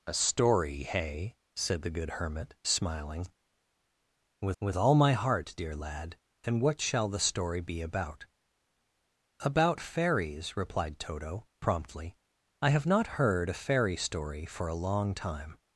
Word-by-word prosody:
"A - - -6
story, 80 -13 +4
hey?" 80 - -4 0.2
said - - 0
the 85 - -4
good 80 -1 -5
hermit, 80 -2 -6
smiling. 80 +2 0 1.1
"With 95 -2 -2
with 100 -2 -2
all 125 +9 +6
my 145 -2 +8
heart, 125 +2 0
dear 80 -3 -6
lad! 75 +3 -9 0.3
And 115 -1 +1
what 145 +2 +2
shall 120 -4 +2
the 100 0 -4
story 90 -1 +1
be 85 -1 -6
about?" 80 -2 -5 1.2
"About 160 +3 +4
fairies!" 90 - -1
replied 75 0 -3
Toto, 85 +8 -8
promptly. 85 0 -3 0.5
"I 145 - +6
have 150 +2 +3
not 205 -1 +3
heard 90 -9 +3
a 95 - -2
fairy 120 -3 +2
story 75 -1 -4
for 90 0 -6
a 80 - -4
long 100 +4 -1
time." 80 -5 -8
90 Hz, 145 wpm, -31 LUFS, 80-120 Hz, 1.2 s, my